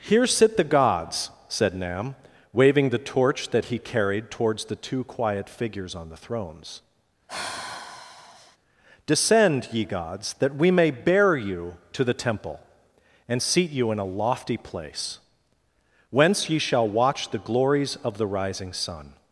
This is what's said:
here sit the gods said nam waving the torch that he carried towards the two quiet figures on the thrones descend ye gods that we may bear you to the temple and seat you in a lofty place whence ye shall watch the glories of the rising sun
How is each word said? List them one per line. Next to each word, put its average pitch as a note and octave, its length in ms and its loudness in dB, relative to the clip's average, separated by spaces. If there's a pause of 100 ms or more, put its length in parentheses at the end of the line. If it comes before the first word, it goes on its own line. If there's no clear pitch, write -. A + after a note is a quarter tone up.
here A#3 220 4
sit A3 320 4
the F3+ 60 2
gods B2 640 2 (180)
said F#2+ 280 0
nam F#2 400 -6 (380)
waving C#3 360 6
the A#2 160 -4
torch C3+ 440 0
that A2 160 0
he A#2 120 -4
carried G#2+ 540 -2
towards A2 340 -2
the G#2+ 100 -6
two C3 280 -6
quiet G#2 440 -4
figures G2 460 -8
on E2 160 -12
the D#2+ 80 -18
thrones E2+ 640 -12 (2250)
descend E3 680 4
ye A2+ 120 0
gods F2+ 500 -8
that C#3 200 0
we E3 160 4
may E3+ 200 6
bear E3+ 440 4
you F2+ 420 -6 (160)
to - 120 0
the A#2+ 80 2
temple G2 480 -4 (680)
and B2 140 -2
seat F3 300 0
you B2 200 0
in G#2+ 80 -2
a G2+ 60 -4
lofty G#2+ 540 -2
place - 600 -12 (920)
whence D#3+ 400 4
ye D#3 80 2
shall B2 300 2
watch A#2+ 420 0
the A#2 80 -4
glories C3 600 0
of A2 200 -6
the A2 80 0
rising F#2+ 480 -4
sun D2+ 400 -10 (180)